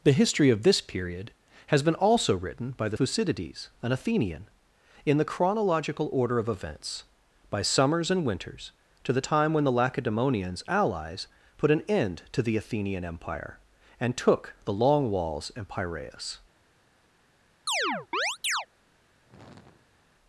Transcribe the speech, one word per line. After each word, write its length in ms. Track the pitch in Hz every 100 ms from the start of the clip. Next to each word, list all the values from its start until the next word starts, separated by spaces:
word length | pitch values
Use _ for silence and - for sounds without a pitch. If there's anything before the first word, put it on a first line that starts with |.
The 100 | 151
history 360 | 139 226 - 143
of 140 | 104
this 180 | 143 196
period 500 | - 95 90 87 107 _ _ - -
has 160 | 147
been 100 | 151
also 420 | 160 202 233 -
written 360 | 92 85 65 120
by 180 | 131 107
the 80 |
Thucydides, 760 | 107 131 - 196 110 78 - - _
an 80 | 120
Athenian, 580 | 131 - 226 101 78 98 _ _ _ _ -
in 120 | - 147
the 80 |
chronological 840 | 151 - 180 220 202 160 147 147 151
order 260 | 139 120 120
of 80 | 110
events 560 | 98 80 78 - - - _ _ _ _
by 120 | 104
summers 460 | 92 - 135 165 165
and 160 | 185
winters, 460 | 139 90 - - - _ _ _
to 80 | -
the 100 | 127
time 360 | - 156 156
when 100 | 160
the 80 | 143
Lacedaemonians 920 | 120 127 - 120 107 135 113 90 90 -
allies 580 | 190 170 85 80 92 - _ _ -
put 140 | 151
an 100 | 151
end 400 | - 208 107 87 -
to 100 | -
the 140 | 117 110
Athenian 480 | - 110 98 95
empire, 560 | 87 82 - 78 - - _ _ _ -
and 160 | 123 127
took 380 | - 170 - -
the 100 | -
Long 360 | 101 127 147 127
Walls 420 | 98 80 73 -
and 140 | - 92
Piraeus. 720 | - 90 80 64 - - - _ _ _ _ _ _ _ _ _ _ _ _ - 880 427 659 415 415 679 - - - - _ _ _ _ _ _ - - - - _ _ _ _ _